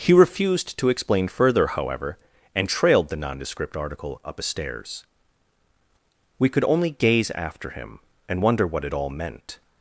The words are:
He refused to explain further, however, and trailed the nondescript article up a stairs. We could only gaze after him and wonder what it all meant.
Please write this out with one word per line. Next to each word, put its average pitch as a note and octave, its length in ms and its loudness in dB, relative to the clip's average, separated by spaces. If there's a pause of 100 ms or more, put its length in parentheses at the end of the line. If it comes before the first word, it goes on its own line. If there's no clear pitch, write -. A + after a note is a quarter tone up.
He F3 100 6
refused F#3 640 4
to B2+ 100 2
explain G2+ 380 0
further, A#2 400 2
however, C#2 500 -6 (380)
and F#2+ 120 0
trailed G#2+ 420 2
the - 60 -4
nondescript C#2+ 640 -8
article D2 480 -8
up D2 140 -12
a - 20 -10
stairs. - 640 -10 (1300)
We C3 100 4
could - 140 0
only E3+ 300 2
gaze A#2 400 2
after - 400 -8
him A1 280 -14 (300)
and F#2 160 0
wonder G#2+ 240 2
what D#2+ 180 -4
it D2 80 -6
all C#2+ 160 -4
meant. C#2+ 480 -10 (240)